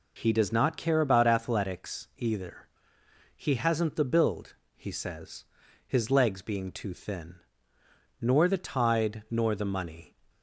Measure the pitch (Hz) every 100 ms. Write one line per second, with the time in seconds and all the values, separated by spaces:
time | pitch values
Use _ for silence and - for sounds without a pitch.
0 | _ - 117 110 101 113 147 - 165 160
1 | 143 123 120 117 - 113 95 92 - -
2 | - _ 117 107 90 - - _ _ _
3 | _ _ _ _ - 123 165 156 165 -
4 | 135 170 135 82 - - _ _ 101 -
5 | 95 80 80 - _ _ _ _ _ 127
6 | 110 135 120 95 - 101 95 - 104 87
7 | - 95 80 90 _ _ _ _ _ _
8 | _ _ 117 135 175 185 - 135 117 113
9 | 110 104 - 117 113 101 101 95 85 80
10 | - _ _ _